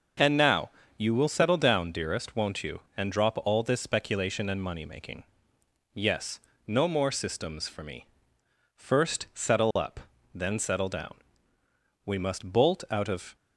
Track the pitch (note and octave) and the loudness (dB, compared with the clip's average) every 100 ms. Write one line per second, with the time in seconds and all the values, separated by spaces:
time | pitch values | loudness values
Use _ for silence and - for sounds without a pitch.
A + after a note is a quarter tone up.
0 | _ - C#3+ D3 D3 F2+ - - _ - | _ 2 4 6 6 4 0 -14 _ -2
1 | G#2+ A2+ D3 - D#3+ F3 C#3 G2+ E2+ E2+ | 0 2 2 2 2 6 4 4 0 -4
2 | D#2+ G#2+ - - G#2 - D2+ - _ - | -2 -4 -4 -2 -2 -2 -6 -8 _ -6
3 | G2 G2+ G#2+ - - A2 A2+ B2 - G#2+ | -2 2 2 2 0 0 2 -2 0 -2
4 | - G2+ F#2+ - G2+ G2 F#2 E2+ D#2 - | 0 -2 -2 -4 -4 -4 -4 -6 -10 -14
5 | - - - _ _ _ _ _ _ G#2+ | -14 -16 -18 _ _ _ _ _ _ -2
6 | G#2 F2 - - _ _ - A2+ E3+ D#3 | -2 0 -6 -14 _ _ -2 0 2 0
7 | C#3 - F#2+ - E2 D#2 - - D2+ B1 | -2 -2 -6 -6 -8 -8 -10 -12 -14 -14
8 | _ _ _ _ _ _ _ _ - C3+ | _ _ _ _ _ _ _ _ 0 2
9 | E3 - - - - A2+ A2 G2 D#2 - | 2 -4 -10 -8 0 4 4 2 -2 -8
10 | - _ _ F2+ F2+ G#2+ - F#2+ F#2+ F2 | -18 _ _ -6 -4 -4 -2 -2 -2 -4
11 | - - _ _ _ _ _ _ _ _ | -8 -16 _ _ _ _ _ _ _ _
12 | - G2 F#2 F#2 F#2+ G#2 D3+ F#3 - G#2+ | -6 -2 -2 -4 0 4 4 2 -4 -4
13 | G#2 F#2 - - _ | -2 -4 -8 -20 _